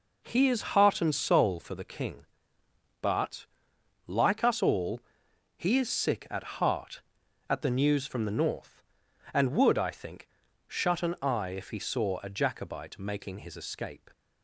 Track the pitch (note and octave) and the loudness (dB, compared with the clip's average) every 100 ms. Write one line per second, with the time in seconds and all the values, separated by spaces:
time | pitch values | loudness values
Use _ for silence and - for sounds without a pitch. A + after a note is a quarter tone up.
0 | _ _ - A#3+ C4+ A#3+ - G3+ G3+ - | _ _ -2 2 4 2 2 6 6 6
1 | E3 D3 - E3+ A2 E2+ - F#2 F#2 - | 0 0 4 4 4 0 -6 -8 -8 -6
2 | A#2+ D#2+ - _ _ _ _ _ _ _ | -8 -8 -20 _ _ _ _ _ _ _
3 | G2+ - - - - _ _ _ _ _ | 0 0 -2 -6 -18 _ _ _ _ _
4 | - G2+ C#3+ G#3 A#3+ A3+ F3 G2+ F2 A2+ | -4 2 2 4 2 4 2 2 0 -6
5 | _ _ _ _ _ _ F3+ C4 B3+ - | _ _ _ _ _ _ 0 2 0 -2
6 | - A#2+ - G2+ - - D#3+ E2+ - - | -2 -2 -4 -8 -6 0 0 0 -6 -18
7 | _ _ _ _ _ C3 C3+ B2+ C#3+ D3 | _ _ _ _ _ -2 0 2 2 2
8 | C3+ B2 G#2+ G#2+ D#3 D2+ - _ _ _ | 0 -2 0 2 0 -2 -10 _ _ _
9 | _ _ - D3 C3+ D3+ C4 A#2+ F2+ - | _ _ -4 0 0 4 4 4 -2 -6
10 | E2 F2+ - _ _ _ _ - F3+ F3 | -14 -14 -20 _ _ _ _ -4 -2 0
11 | E3+ E3+ C#3 A#2 F#2 F#2 - G#2 - B2+ | -2 -2 -2 0 -2 -6 -6 -8 -4 -2
12 | G#2 F#2 G2+ G2 C3+ - F2+ D2+ D#2+ - | -2 -2 -6 -2 -2 -2 -8 -8 -10 -8
13 | G2 G#2 - F#2+ E2+ E2 - - G2+ D2 | -6 -6 -6 -10 -10 -12 -12 -8 -10 -10
14 | - _ _ _ | -20 _ _ _